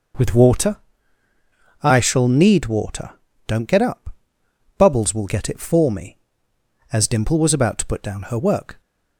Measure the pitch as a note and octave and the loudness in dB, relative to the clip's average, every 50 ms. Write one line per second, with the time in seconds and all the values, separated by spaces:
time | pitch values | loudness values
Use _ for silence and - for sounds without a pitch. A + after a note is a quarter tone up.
0 | _ _ - - B2 G#2+ - A#2+ B2 B2+ A#2+ - - G#3 G#3+ _ _ _ _ _ | _ _ -4 -2 -2 2 4 4 6 4 4 2 -2 -4 -4 _ _ _ _ _
1 | _ _ _ _ _ _ _ _ _ _ _ _ _ _ _ _ - D3 C3 B2 | _ _ _ _ _ _ _ _ _ _ _ _ _ _ _ _ 2 4 4 4
2 | - - - C3+ B2 B2 B2 C#3 F3 G#3+ G#3 D#3+ - A2+ A2 G#2+ G2+ - - - | 2 2 0 0 2 2 4 4 4 4 4 2 0 -2 -4 -4 -4 -6 -10 -14
3 | - - - _ _ _ _ _ _ - G#2+ A2+ A#2 - F#3 G3 A#3+ A#3+ - _ | -14 -14 -16 _ _ _ _ _ _ -6 -4 -4 -2 0 2 2 2 0 -4 _
4 | _ - - _ _ _ _ _ _ _ _ _ _ _ _ _ F#3+ G3 C#3 A#2 | _ -16 -16 _ _ _ _ _ _ _ _ _ _ _ _ _ 4 4 4 2
5 | G#2+ F#2 G#2 A2 G2+ F#2 - G2+ - - - - - - E3 E3+ D#3+ C3+ G#2 F#2 | -2 -2 -4 -6 -6 -6 -6 -6 -6 -6 -10 -10 -6 0 0 2 2 0 -2 -6
6 | - G#2 _ _ _ _ _ _ _ _ _ _ _ _ _ _ _ _ - A2 | -12 -16 _ _ _ _ _ _ _ _ _ _ _ _ _ _ _ _ -2 -2
7 | G#2 - B2 A2 G#2+ - D#3+ D#3+ D#3+ D#3 D3+ C#3 B2 G#2 - - - - A2+ - | -2 0 -2 -2 0 0 0 0 0 0 0 0 0 -2 -2 -6 -6 -6 -6 -8
8 | - G#2+ G2 G2+ G2 - A#2+ A2+ C#3+ G3+ F3 G#2 - - - _ _ _ _ _ | -8 -12 -12 -12 -10 -8 -8 -4 -2 -2 -2 -2 -6 -12 -20 _ _ _ _ _
9 | _ _ _ | _ _ _